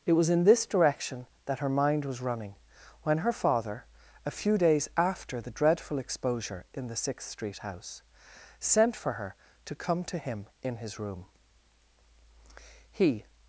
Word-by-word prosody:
It 170 Hz, -, +5 dB
was 165 Hz, 0 st, +5 dB
in 175 Hz, 0 st, +4 dB
this 225 Hz, +3 st, +8 dB
direction 140 Hz, -8 st, +2 dB, 0.2 s
that 135 Hz, -1 st, -3 dB
her 140 Hz, -1 st, -1 dB
mind 145 Hz, +2 st, +2 dB
was 130 Hz, -3 st, -6 dB
running 115 Hz, -5 st, -5 dB, 0.5 s
when 155 Hz, 0 st, +2 dB
her 235 Hz, +8 st, +1 dB
father, 110 Hz, -, 0 dB, 0.4 s
a -, -, -2 dB
few 210 Hz, 0 st, +1 dB
days 155 Hz, -6 st, +4 dB
after 170 Hz, -8 st, 0 dB
the 125 Hz, -, -10 dB
dreadful 150 Hz, +3 st, +2 dB
exposure 120 Hz, -7 st, -4 dB
in 130 Hz, -3 st, -7 dB
the 115 Hz, -, -9 dB
Sixth 135 Hz, +2 st, -3 dB
Street 105 Hz, -3 st, -7 dB
house, 100 Hz, -4 st, -10 dB, 0.6 s
sent 220 Hz, +1 st, +5 dB
for -, -, -3 dB
her -, -, -8 dB, 0.3 s
to -, -, -8 dB
come 175 Hz, 0 st, -2 dB
to 175 Hz, -, -5 dB
him 120 Hz, -9 st, -7 dB, 0.2 s
in 125 Hz, -3 st, -5 dB
his 110 Hz, -1 st, -9 dB
room. 95 Hz, -3 st, -8 dB, 1.6 s
He -, -, +2 dB
135 Hz, 160 wpm, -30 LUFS, 115-170 Hz, 1.6 s, this